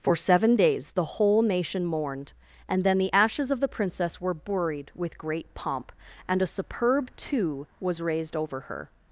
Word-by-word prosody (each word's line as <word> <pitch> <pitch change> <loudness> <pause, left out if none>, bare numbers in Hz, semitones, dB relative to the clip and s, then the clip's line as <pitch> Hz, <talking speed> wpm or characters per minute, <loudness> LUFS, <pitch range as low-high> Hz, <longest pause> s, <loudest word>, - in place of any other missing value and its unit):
For 175 - +3
seven 190 +8 +6
days 435 - +3
the 180 -2 0
whole 210 +6 +3
nation 180 -3 0
mourned, 145 -4 -4 0.4
and 185 0 +1
then 190 -1 +4
the 190 0 0
ashes 225 +7 +4
of 275 -3 0
the 275 - +2
princess 180 -6 -3
were 180 0 -1
buried 160 -4 -4
with 175 -2 -6
great 155 0 -6
pomp, - - -5 0.4
and 185 0 +1
a 190 - +3
superb 245 - 0
two 160 - -3
was 180 -3 -2
raised 160 -1 -2
over 155 -4 -4
her. - - -10
180 Hz, 180 wpm, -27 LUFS, 160-210 Hz, 0.4 s, seven